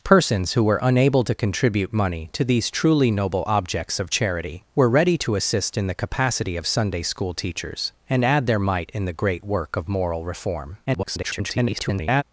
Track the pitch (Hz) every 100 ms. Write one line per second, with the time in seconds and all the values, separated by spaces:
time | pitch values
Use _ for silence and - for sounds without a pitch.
0 | - 196 - 101 90 127 107 104 127 127
1 | 135 131 117 117 104 92 127 101 95 110
2 | 95 85 82 - 127 120 - - 160 156
3 | 127 101 98 92 87 107 95 87 73 -
4 | 90 - 104 87 80 82 _ - 123 127
5 | 180 170 - 101 - 107 - - 95 90
6 | - - 131 - 98 85 - - 104 87
7 | 85 - 95 85 90 - 78 - - _
8 | _ 127 123 147 120 107 98 92 82 107
9 | 92 82 104 87 101 101 76 - 85 98
10 | 90 82 85 85 104 82 71 98 - 123
11 | - - - - 101 - 123 - - 98
12 | 78 135 -